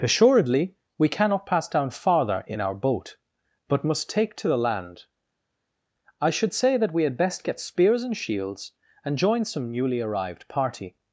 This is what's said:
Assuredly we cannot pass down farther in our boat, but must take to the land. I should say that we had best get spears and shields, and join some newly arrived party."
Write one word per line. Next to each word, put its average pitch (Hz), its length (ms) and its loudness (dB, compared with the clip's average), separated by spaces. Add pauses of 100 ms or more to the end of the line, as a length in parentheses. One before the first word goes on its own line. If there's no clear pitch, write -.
Assuredly 180 680 4 (240)
we 151 120 4
cannot 202 360 0
pass 170 220 0
down 143 240 0
farther 113 560 0
in 107 120 -6
our 98 140 -2
boat, 101 440 -4 (500)
but 143 160 0
must 151 260 -2
take - 280 -2
to - 100 -4
the 147 100 2
land. 98 480 -4 (1160)
I 156 80 2
should 196 240 -2
say 262 240 2
that 214 160 0
we 165 100 2
had 131 140 -2
best 180 260 -2
get - 160 -4
spears 220 420 2
and 247 140 -4
shields, 98 560 -6 (320)
and 143 140 -2
join 220 260 2
some 127 260 -6
newly 123 300 0
arrived 98 480 -4
party." 120 480 -4 (160)